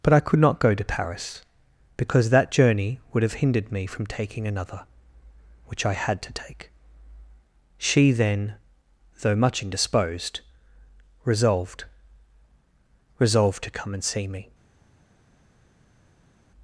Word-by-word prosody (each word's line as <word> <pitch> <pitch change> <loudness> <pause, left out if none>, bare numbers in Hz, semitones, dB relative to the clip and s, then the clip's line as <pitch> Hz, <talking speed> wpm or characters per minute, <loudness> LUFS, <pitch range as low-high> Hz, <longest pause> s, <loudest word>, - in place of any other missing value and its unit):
But 155 - +5
I 150 - +9
could 150 - +2
not 150 -3 +5
go 115 -4 +5
to 105 +1 -4
Paris, 90 -4 -6 0.5
because 120 -2 +2
that 130 +1 +5
journey 115 -2 +3
would 115 - +1
have 110 - 0
hindered 120 -7 0
me 95 -2 -5
from 100 +3 -8
taking 110 +1 -7
another, 95 -4 -7 0.9
which - - -5
I - - +1
had - - -3
to - - -11
take. - - -13 1.1
She 140 -1 +5
then, 105 -3 -1 0.7
though 105 -2 +1
much 125 +3 +2
indisposed, 95 -3 -1 0.8
resolved 105 -6 0 1.3
resolved 105 -5 +3
to - - -8
come 100 - -9
and 95 - -8
see 100 +2 -2
me. 95 0 -11
105 Hz, 125 wpm, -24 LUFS, 100-120 Hz, 1.3 s, I